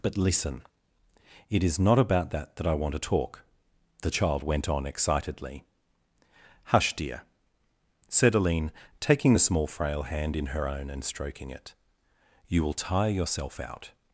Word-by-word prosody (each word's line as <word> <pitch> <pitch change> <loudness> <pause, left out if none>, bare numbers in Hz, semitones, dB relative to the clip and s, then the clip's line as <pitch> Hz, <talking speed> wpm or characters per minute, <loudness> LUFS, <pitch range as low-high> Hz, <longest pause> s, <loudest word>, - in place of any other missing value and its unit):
But - - -3
listen, 95 -8 +1 0.9
it - - +1
is 85 -5 +1
not 110 +7 +6
about 90 -9 +2
that - - -7
that - - -5
I 80 - +3
want 75 -1 -2
to 75 - -4
talk," - - -2 0.6
the - - -2
child 70 0 0
went 75 -1 -2
on 70 -3 -2
excitedly. 70 - -3 1.0
"Hush, - - +4
dear," - - -7 0.8
said 120 -3 +6
Aline, 85 -6 +1 0.3
taking 145 -3 +5
the 110 - +6
small 80 -5 +4
frail 75 0 -4
hand 75 0 -4
in 75 -2 -3
her 75 +1 -3
own 70 0 -7
and 70 -1 -9
stroking 65 0 -7
it, 65 - -15 0.7
"you 85 -2 +1
will 75 -1 -2
tire 100 +3 0
yourself 95 -5 -3
out." - - -11
80 Hz, 155 wpm, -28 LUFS, 75-95 Hz, 1.0 s, not